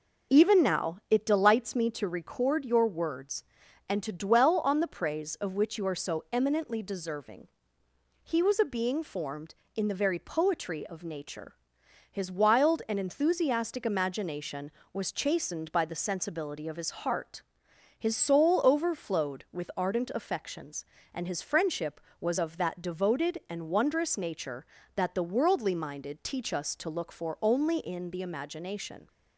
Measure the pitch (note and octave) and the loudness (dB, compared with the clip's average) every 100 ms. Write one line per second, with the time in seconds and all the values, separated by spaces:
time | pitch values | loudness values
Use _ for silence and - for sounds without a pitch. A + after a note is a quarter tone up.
0 | _ _ _ C#4 F4 G4 A#3+ D#3 D#3+ F3 | _ _ _ 8 10 8 6 2 -2 -8
1 | _ G#3+ - G3+ G3+ A#3+ - B3 A3+ - | _ 2 4 6 6 6 2 0 -2 0
2 | G3 F3 - - B3+ D4+ C4 A#3 A3+ E3 | -4 -4 -8 0 2 2 2 2 2 0
3 | E3 C3+ C3+ - _ _ - _ - G#3 | -4 -4 -10 -12 _ _ -20 _ -4 -4
4 | A3 F3 G3 A#3 C#4 F#4 - D4 E4 - | -4 -6 4 6 6 4 2 0 0 -2
5 | D#3+ D3+ D3+ - G3 F#3+ G#3+ - F#3+ F3+ | -2 -2 -8 -6 -4 -2 -2 0 -2 -2
6 | - E3 - B3 C4+ D4+ - A3+ F#3+ F#3+ | -2 -4 -2 0 2 0 -2 -6 -6 -8
7 | D#3+ D3 C3+ G2 - _ _ _ _ _ | -6 -8 -10 -18 -20 _ _ _ _ _
8 | _ _ - E4 F#4 G4+ D4+ A#3+ A#3 C#4+ | _ _ -2 2 2 2 -2 -2 -2 -2
9 | - F#3+ D3 D3+ D#3+ - _ - G#3 F#3+ | -4 -6 -4 -6 -10 -18 _ -4 -2 0
10 | G3+ F3 - - F#4+ F4+ - D#3 - D#3+ | 0 0 -2 0 2 0 -6 -8 -8 -10
11 | E3 D3+ C#3+ - - _ _ _ _ - | -8 -8 -10 -14 -14 _ _ _ _ -20
12 | _ - F#3 F#3 G#3 A#3+ D4+ E4 - G3+ | _ -6 -6 2 6 6 6 2 -2 -4
13 | F#3+ - D4 E4+ D#4 A#3 A3+ B3+ A3+ G3 | -4 0 0 2 2 0 -2 -4 -2 0
14 | F#3 F#3 F#3 D3 - C#3+ D3 _ _ G3 | 0 -2 -4 -4 -6 -8 -10 _ _ -6
15 | F#3+ - C#4+ E4 - E3 D#3+ F3 E3 D#3+ | -6 -2 0 0 -2 -6 -2 0 0 -4
16 | - F#3+ G3 D#3+ D3+ D3 D#3 D#3 E3 - | -4 -4 -4 -6 -6 -6 -8 -6 -8 -6
17 | C4 E3+ - - _ _ _ _ _ _ | -4 -4 -4 -18 _ _ _ _ _ _
18 | A3+ A3+ - C#4+ D#4+ F4+ - C#4+ E4+ D#4+ | -4 -2 4 6 6 6 6 4 0 -4
19 | - F3 D3 C#3 - F3+ E3+ - F#3 A3+ | -2 -2 -2 -6 -10 -10 -8 -4 -2 -2
20 | B3 - - E3+ - - C#3+ - - _ | -2 -6 -6 -8 -8 -14 -12 -14 -14 _
21 | _ - F3 F3 - D4+ F#4+ - D3+ _ | _ -8 -6 -6 0 2 2 0 -6 _
22 | _ _ E3+ F3 E3 E3 F3 - F3 D#3+ | _ _ -2 0 -2 0 -2 -2 -8 0
23 | G3 A#3+ E4+ D#4 - E3+ D#3+ F#3 C#4 D#4+ | 2 2 0 -2 -8 -8 -2 2 2 0
24 | E4+ - E3+ D#3 - B2 - - _ - | -2 -4 -4 -6 -10 -10 -14 -20 _ -4
25 | F#3 - E3+ G#3 D#4+ F#4 G#3 F3 D3+ C#3+ | -2 -2 -2 2 2 2 0 -2 -4 -6
26 | C#3+ D3 - C4 - D3+ D3 - E3+ D#3+ | -10 -10 -8 -6 -4 -4 -6 -8 -6 -6
27 | E3 - E3 - G#3+ C4 D4+ E4 - F3+ | -8 -6 -6 0 2 2 2 -2 -4 -6
28 | F3 F#3 F#3 D3+ D3+ D#3 F3+ G3+ - - | -6 -6 -6 -8 -8 -8 -8 -8 -10 -14
29 | - _ _ | -20 _ _